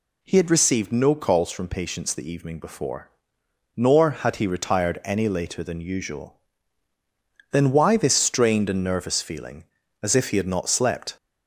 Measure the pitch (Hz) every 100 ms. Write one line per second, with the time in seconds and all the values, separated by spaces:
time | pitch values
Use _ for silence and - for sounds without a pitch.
0 | _ _ _ 190 170 165 - 120 98 117
1 | 135 151 - 87 87 - 90 95 87 -
2 | 80 - 71 85 82 80 - - 69 67
3 | - _ _ _ _ _ _ - 123 147
4 | 160 - 117 - 104 90 - 95 87 82
5 | - 101 110 90 85 - 85 85 85 95
6 | - 71 73 _ _ _ _ _ _ _
7 | _ _ _ _ _ 139 139 143 165 220
8 | 139 - - - 117 107 98 95 92 92
9 | - - - 76 62 73 - _ _ _
10 | 107 127 - 101 92 90 - - 123 80
11 | - - _ _